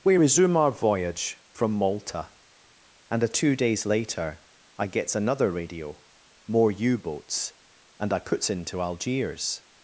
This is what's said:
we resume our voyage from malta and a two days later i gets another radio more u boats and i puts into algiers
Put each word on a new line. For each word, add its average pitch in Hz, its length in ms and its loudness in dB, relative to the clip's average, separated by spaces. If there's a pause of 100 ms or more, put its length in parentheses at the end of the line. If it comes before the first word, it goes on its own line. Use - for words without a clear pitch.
we 190 140 6
resume 175 400 6
our 151 160 4
voyage 95 680 -2 (120)
from 110 200 0
malta 101 600 -2 (800)
and 117 120 0
a 113 60 2
two 139 280 2
days 117 300 0
later 101 560 -2 (360)
i 101 100 -4
gets - 260 -4
another 113 380 0
radio 85 520 -8 (440)
more 110 240 4
u 113 260 0
boats - 560 -8 (460)
and 101 120 -2
i 92 80 0
puts - 300 -4
into 90 320 -6
algiers 87 800 -6 (220)